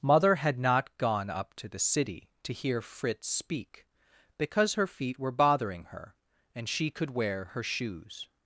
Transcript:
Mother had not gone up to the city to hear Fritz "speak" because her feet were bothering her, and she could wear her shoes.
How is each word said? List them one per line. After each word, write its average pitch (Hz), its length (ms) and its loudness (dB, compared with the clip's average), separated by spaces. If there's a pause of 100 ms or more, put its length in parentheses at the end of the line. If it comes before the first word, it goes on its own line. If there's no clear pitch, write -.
Mother 156 320 6
had 143 220 0
not 127 400 2
gone 104 320 0
up 95 260 -6
to - 120 -12
the 98 120 -10
city - 500 -2 (140)
to 127 100 -6
hear 120 280 -2
Fritz - 460 -6
"speak" - 580 -6 (520)
because 208 360 2
her 202 140 0
feet 127 320 -6
were 131 120 -2
bothering 123 540 4
her, - 300 -14 (400)
and 117 120 -8
she 156 220 -2
could 147 220 -4
wear 101 340 -2
her 113 180 -6
shoes. - 640 -6 (180)